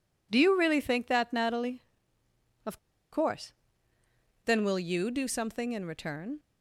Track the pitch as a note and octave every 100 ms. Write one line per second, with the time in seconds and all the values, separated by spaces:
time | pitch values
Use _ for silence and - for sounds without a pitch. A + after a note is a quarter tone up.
0 | _ _ _ A3+ F4 F#4+ E4 D4+ - B3
1 | A#3+ B3 A#3 A#3 A#3 A#3 B3 B3+ _ _
2 | _ _ _ _ _ _ - - _ _
3 | _ - D#4 - - _ _ _ _ _
4 | _ _ _ _ - A3+ G#3 F#3+ E3+ F3
5 | G#3 B3+ C4 - A3+ - A#3+ A#3 F3 D#3+
6 | E3 D3 G3 D4+ _ _